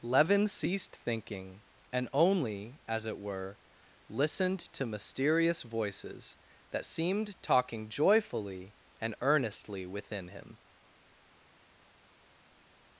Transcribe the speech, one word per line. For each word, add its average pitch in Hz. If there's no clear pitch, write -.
Levin 160
ceased -
thinking, 101
and 127
only, 139
as 113
it 110
were, 98
listened 180
to -
mysterious 156
voices 107
that -
seemed 196
talking 120
joyfully 110
and 113
earnestly 113
within 95
him. 101